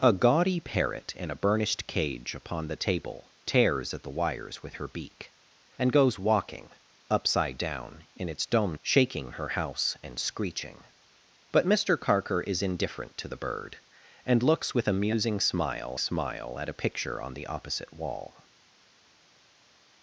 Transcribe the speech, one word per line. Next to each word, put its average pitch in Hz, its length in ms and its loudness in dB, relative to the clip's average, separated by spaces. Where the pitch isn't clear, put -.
A 123 100 8
gaudy 160 460 4
parrot 58 560 -2
in 87 140 -6
a 73 60 -4
burnished 104 500 2
cage 67 480 -2
upon 80 360 -6
the 78 60 -2
table 78 580 -4
tears 80 480 2
at 76 80 -6
the - 80 -10
wires 67 540 -2
with 73 120 -12
her 71 120 -6
beak, - 440 -10
and 127 140 4
goes 135 300 4
walking, 95 480 0
upside 78 460 2
down, 71 480 -6
in 90 140 -4
its - 180 -4
dome 101 340 2
shaking 82 520 2
her 76 160 -4
house - 520 -4
and 65 160 -10
screeching; - 640 -6
but 156 160 4
Mister 196 280 2
Carker 98 460 2
is 98 220 -2
indifferent 85 540 -4
to - 100 -10
the 67 100 -8
bird, 52 400 -8
and 123 160 4
looks 156 320 2
with 120 140 2
a 101 60 4
musing 104 460 0
smile 64 600 -2
smile 62 640 -4
at 73 100 -4
a - 140 -6
picture 58 400 -2
on 65 100 -8
the 71 140 -10
opposite - 440 -6
wall. 57 540 -8